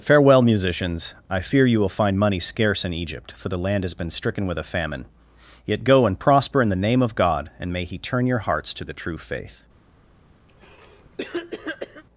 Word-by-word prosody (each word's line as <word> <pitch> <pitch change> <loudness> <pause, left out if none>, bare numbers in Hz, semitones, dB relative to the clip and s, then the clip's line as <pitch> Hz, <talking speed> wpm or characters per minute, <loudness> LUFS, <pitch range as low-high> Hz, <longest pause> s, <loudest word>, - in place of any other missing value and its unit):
Farewell, 140 -3 +7
musicians. 95 -7 0 0.2
I 95 0 -2
fear 130 +8 +3
you 115 -3 +3
will 95 -1 -2
find 100 -3 +2
money 100 -2 +2
scarce 105 +3 +2
in 90 -3 -5
Egypt, 80 -2 -9
for - - -9
the 95 - -4
land 95 +2 -2
has 90 -2 -4
been 85 0 -8
stricken 105 +3 -3
with 85 -2 -5
a 80 - -4
famine. 75 -9 -5 0.6
Yet 105 +1 -3
go 130 -2 +6
and 95 -2 -2
prosper 140 -1 +4
in 120 -5 +3
the 95 - 0
name 110 +7 +2
of 115 -3 -1
God, - - 0
and 90 - -7
may 90 0 -4
He 90 +1 -11
turn 125 -1 -2
your 125 -1 0
hearts 100 - -2
to - - -9
the - - -12
true - - -8
faith." - - -11
100 Hz, 190 wpm, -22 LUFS, 90-120 Hz, 0.6 s, Farewell